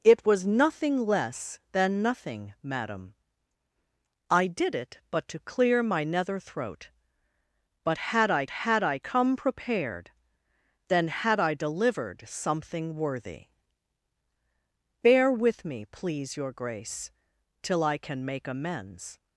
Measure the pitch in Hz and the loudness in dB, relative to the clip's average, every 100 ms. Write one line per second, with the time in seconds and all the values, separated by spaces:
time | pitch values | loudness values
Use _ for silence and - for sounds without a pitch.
0 | 220 226 208 202 190 220 311 - 302 277 | 8 8 6 4 4 4 4 2 0 0
1 | 214 196 117 - - - _ 190 190 196 | 2 0 0 -6 -14 -16 _ 0 2 2
2 | 220 254 160 113 101 - 139 131 110 98 | 0 -2 -8 -10 -12 -14 -8 -6 -6 -8
3 | 95 _ _ _ _ _ _ _ _ _ | -12 _ _ _ _ _ _ _ _ _
4 | _ _ _ 175 185 170 359 139 127 - | _ _ _ 2 2 -2 -4 -4 -8 -18
5 | _ 165 - 160 - - 247 240 233 170 | _ -6 -6 -14 -8 0 2 2 0 -2
6 | 151 175 185 196 - - 113 78 - _ | 0 -2 -2 -6 -8 -8 -8 -10 -18 _
7 | _ _ _ _ _ _ _ _ - 160 | _ _ _ _ _ _ _ _ -4 -4
8 | - 226 214 156 139 - 226 220 175 139 | 0 2 4 2 0 -4 0 2 0 -2
9 | - 254 254 262 269 - - 220 131 87 | 0 2 2 2 -2 -4 -4 -2 -2 -6
10 | - _ _ _ _ _ _ _ _ 175 | -14 _ _ _ _ _ _ _ _ 2
11 | 165 - 226 208 165 151 151 160 240 208 | 2 -2 0 2 2 0 -4 0 0 0
12 | 110 90 107 - 175 156 - 170 160 156 | -8 -10 -16 -6 -2 -2 -4 -8 -6 -4
13 | 151 127 101 71 - _ _ _ _ _ | -4 -4 -8 -14 -18 _ _ _ _ _
14 | _ _ _ _ _ _ _ _ _ _ | _ _ _ _ _ _ _ _ _ _
15 | 233 262 262 240 233 - 175 120 107 - | 6 6 4 2 0 0 -8 -8 -10 -8
16 | 185 151 135 - 135 - 123 110 - - | -6 -4 -6 -8 -8 -6 -8 -8 -10 -12
17 | - _ _ _ _ _ - 175 156 147 | -14 _ _ _ _ _ -2 0 0 -2
18 | - 131 131 135 - 131 165 160 98 87 | -6 -6 -6 -6 -6 -6 -6 -6 -10 -16
19 | - - _ | -18 -20 _